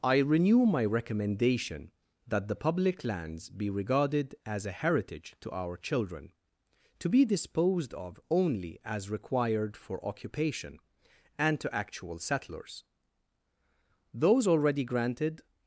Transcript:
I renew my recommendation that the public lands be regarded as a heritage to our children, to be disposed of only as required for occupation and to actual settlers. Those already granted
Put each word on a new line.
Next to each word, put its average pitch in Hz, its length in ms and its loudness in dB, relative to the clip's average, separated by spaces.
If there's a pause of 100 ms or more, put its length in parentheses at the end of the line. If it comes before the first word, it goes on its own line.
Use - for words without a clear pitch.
I 131 140 4
renew 175 480 6
my 151 200 4
recommendation 104 1040 0 (360)
that 104 200 -2
the 104 80 -2
public 180 480 0
lands 82 480 -6
be 101 180 -4
regarded 135 640 0 (140)
as 104 180 -6
a 98 60 -4
heritage 120 720 -4
to - 100 -10
our 90 260 -6
children, 92 540 -4 (680)
to - 120 -2
be 254 140 6
disposed 180 680 0
of 90 260 -10 (100)
only 120 540 0
as 104 260 -6
required 110 680 0
for - 300 -10
occupation 104 720 -6 (580)
and 151 240 2
to - 140 -4
actual 87 460 -6
settlers. - 640 -8 (1300)
Those 208 320 4
already 147 380 4
granted 123 580 -2 (240)